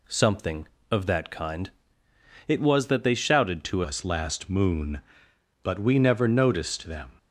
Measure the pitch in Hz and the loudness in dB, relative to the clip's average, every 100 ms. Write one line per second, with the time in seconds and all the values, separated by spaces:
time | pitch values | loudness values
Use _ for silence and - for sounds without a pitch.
0 | _ - 110 98 87 78 78 _ _ 110 | _ 2 2 2 -4 -8 -12 _ _ -2
1 | 92 87 78 - 80 80 95 _ _ _ | 0 -2 -4 -8 -8 -6 -10 _ _ _
2 | _ _ _ - - 156 147 143 123 131 | _ _ _ -16 -4 0 2 2 2 0
3 | 123 120 - 151 101 85 - 92 85 73 | 2 0 4 4 4 -2 -2 -2 -2 -4
4 | 92 82 78 - - 92 95 80 73 71 | -4 -4 -4 -8 -2 2 2 0 -4 -8
5 | _ - _ _ _ _ 202 185 160 135 | _ -20 _ _ _ _ -4 0 2 4
6 | 127 117 120 120 131 90 78 - 82 78 | 4 2 2 4 2 0 -4 -8 -10 -12
7 | 69 _ _ | -12 _ _